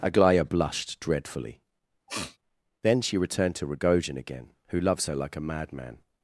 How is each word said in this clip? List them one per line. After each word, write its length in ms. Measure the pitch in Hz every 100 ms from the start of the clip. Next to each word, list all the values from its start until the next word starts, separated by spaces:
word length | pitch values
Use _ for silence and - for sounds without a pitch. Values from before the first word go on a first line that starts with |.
(Aglaya 400 | 98 101 92 90
blushed 560 | 76 87 78 - - -
dreadfully.) 640 | - 76 - - 57 - _ _ _ _ _ - - _ _ _ _ _
"Then 220 | 110 123
she 160 | - 98
returned 360 | 90 - 92 85
to 100 | 71
Rogojin 500 | 71 87 87 80 67
again, 380 | - 65 58 _ _
who 120 | 87
loves 240 | 92 90
her 120 | -
like 200 | 69 71
a 60 | 78
madman. 580 | 78 78 78 67 62 58 _ _